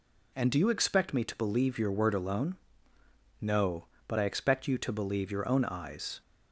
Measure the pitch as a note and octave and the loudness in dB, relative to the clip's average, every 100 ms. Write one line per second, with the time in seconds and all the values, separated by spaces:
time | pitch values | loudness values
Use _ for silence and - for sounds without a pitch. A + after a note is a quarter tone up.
0 | _ _ _ C3+ B2+ C#3+ G#3+ G#3+ - F#3+ | _ _ _ -2 2 4 2 2 2 0
1 | F#3 C3 A2+ - G#2+ A2 C3 B2 G#2+ G2 | 2 -2 -2 -4 0 2 0 0 0 4
2 | A2 G2+ F#2 G2+ D3+ F#3 _ - _ _ | 4 2 0 -2 -2 -6 _ -20 _ _
3 | - _ _ _ G#2 G#2 G2 E2+ - _ | -20 _ _ _ 0 2 2 0 -10 _
4 | - A2+ G2+ - - C3 - B2+ - G#2+ | -4 0 0 0 0 0 0 -2 -2 -2
5 | G2 G2+ F#2+ G2+ G2+ C3+ B2 F2+ D#2 D2 | -2 -2 -2 -2 0 0 0 -4 -8 -10
6 | - - _ _ _ | -10 -12 _ _ _